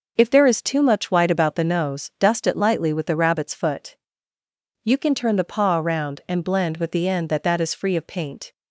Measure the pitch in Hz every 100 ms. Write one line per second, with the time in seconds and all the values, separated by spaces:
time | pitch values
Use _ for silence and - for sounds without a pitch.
0 | _ - 233 277 285 226 - 277 285 214
1 | - 180 175 165 156 - 165 175 147 139
2 | - _ 196 233 - - 202 226 160 151
3 | 156 160 165 165 151 - 160 143 - _
4 | _ _ _ _ _ _ _ _ 214 269
5 | 302 277 233 208 - - 202 170 160 160
6 | 147 139 - 180 170 190 175 160 165 170
7 | 180 185 160 151 175 170 160 - 190 175
8 | - 185 147 135 - _ _